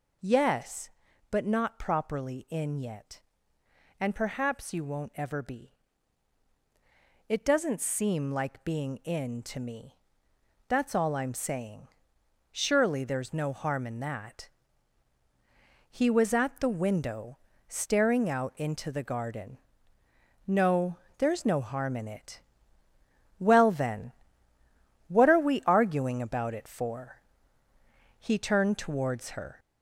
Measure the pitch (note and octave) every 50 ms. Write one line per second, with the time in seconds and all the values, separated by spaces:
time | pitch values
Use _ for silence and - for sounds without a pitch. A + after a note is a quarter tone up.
0 | _ _ _ _ - F#3 A#3 C4 D4 B3+ D3+ A#2 - - - - - - _ _
1 | _ _ _ _ _ _ - G#3 - G3+ G#3+ A3+ A#3 - _ _ - - E3+ D#3
2 | D3+ - D3+ C#3 C3 C3 B2+ C3 - _ D#3+ D#3+ D3+ D3 D3 C#3+ C3 A#2 A2 G2+
3 | - _ - - _ _ _ _ _ _ _ _ _ _ _ _ _ _ _ _
4 | G3 G3 G3+ - A3 G3+ - - C4+ C#4+ C4+ - - - - E3+ D3+ C#3+ C#3+ D3
5 | D3 - _ - D3 B2+ D3 D3 B2+ - B2+ A2+ - - _ _ _ _ _ _
6 | _ _ _ _ _ _ _ _ _ _ _ _ _ _ _ _ _ _ _ _
7 | _ _ _ _ _ _ G#3+ A3 _ C#4 C#4+ D#4 E4 D#4+ A3 - - - - -
8 | G#3+ G#3 F#3 D#3 C#3+ C#3 C#3 C3+ C3+ C3+ - - _ E3+ D#3+ D#3 C#3+ C3+ C3+ -
9 | _ D#3+ E3+ D#3 C3+ A#2+ A#2+ A#2+ A2+ - - C3+ B2 A#2+ A#2 A2+ - C#3 _ _
10 | _ _ _ _ _ _ _ _ _ _ _ _ _ _ B3 C4+ C#4 - - F#3+
11 | E3 D#3 D3 C#3 C3 B2+ B2 - - - C#3+ B2+ A#2 A2 G#2+ G#2 B2+ - _ _
12 | _ _ _ _ _ _ _ _ _ _ _ - - - C#4+ C#4+ B3+ F#3+ D3 C3+
13 | C3+ B2 C#3 C3 B2+ - - D#3 D3 C#3+ C3+ - - D#3 C#3+ C3+ B2+ A#2 A2+ A#2
14 | C3 D3 C#3+ A2 G#2 A#2 - - - - _ _ _ _ _ _ _ _ _ _
15 | _ _ _ _ _ _ _ _ _ _ _ _ _ _ _ _ _ _ - -
16 | B3 A#3+ A3+ A3+ A3+ G#3+ A#3+ A#3 B3+ C4+ - - C#4 B3+ G#3+ D#3+ F3 G3 G3 F3
17 | C3+ B2 G#2+ A2 G#2+ A#2 C3 _ _ _ _ _ _ _ - - - - G#3+ G#3
18 | G#3+ A3+ A#3+ B3+ A#3 F3+ C#3 B2+ C3 C3 _ - D3+ D3+ D#3 - - D#3+ C3+ C#3+
19 | B2+ - B2+ A#2+ A#2 A#2 A2+ A2 F#2+ A2+ C3 - _ _ _ _ _ _ _ _
20 | _ _ _ _ _ _ _ _ _ - F#3+ G3 F#3+ F#3 F3+ F3+ F3+ F3+ F3 -
21 | _ _ _ - C4+ D4 F4 F4 - A#3 F3 C#3+ B2+ G#2 C3 C3+ C3+ C3+ B2+ A#2
22 | A2 G#2+ G#2+ G#2 _ - - - _ _ _ _ _ _ _ _ _ _ _ _
23 | _ _ _ _ _ _ _ _ F3+ G3+ A3+ A#3 A#3 A3 F#3 D3 C#3 A#2+ G#2+ G#2
24 | G#2 A#2+ - _ _ _ _ _ _ _ _ _ _ _ _ _ _ _ _ _
25 | _ _ E3+ G#3+ B3 D4 E4 E4+ D4 C#4+ C#4 - - - F3+ G#3+ A#3 G3 D3+ C#3+
26 | C3 B2+ B2 B2 B2 A2 - B2 A#2 A#2 A2+ G#2+ - - - - A#2+ A#2 A2+ B2
27 | B2+ A#2+ - _ _ _ _ _ _ _ _ _ _ _ _ _ _ _ _ _
28 | _ _ _ _ - - A3 G3+ - - G#3+ G3 G3 G3+ G#3 - - - D3 C3+
29 | C3+ C3 B2+ A#2 - - - - - - - - _ _ _ _